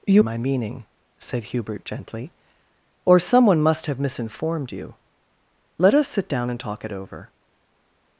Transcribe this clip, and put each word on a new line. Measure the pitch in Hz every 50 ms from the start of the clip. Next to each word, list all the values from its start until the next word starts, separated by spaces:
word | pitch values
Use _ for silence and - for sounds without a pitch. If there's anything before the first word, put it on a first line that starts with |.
| _
You | - 196 208 214
my | 110 117
meaning," | 117 120 135 139 127 113 101 101 107 110 _ _ _ _ _ _
said | _ - - - 123 110 - -
Hubert | 120 110 113 107 101 _
gently," | - 127 139 - - - 113 123 165 _ _ _ _ _ _ _ _ _ _ _ _ _ _ _
or | - 180 180
someone | - - - 254 247 220 175 156
must | 151 156 156 - -
have | - 135 123
misinformed | 139 135 - - 117 110 - - 160 160 165 160 139 120
you. | - 95 - - - _ _ _ _ _ _ _ _ _ _ _ _ _ _ _ _ -
Let | 175 196 269
us | 294 285 -
sit | - 208 - _
down | - 123 123 123
and | 120 117
talk | - 113 104 - -
it | 107
over." | 104 95 98 - - 80 104 - _ _ _ _ _ _ _ _ _ _ _ _ _ _ _ _ _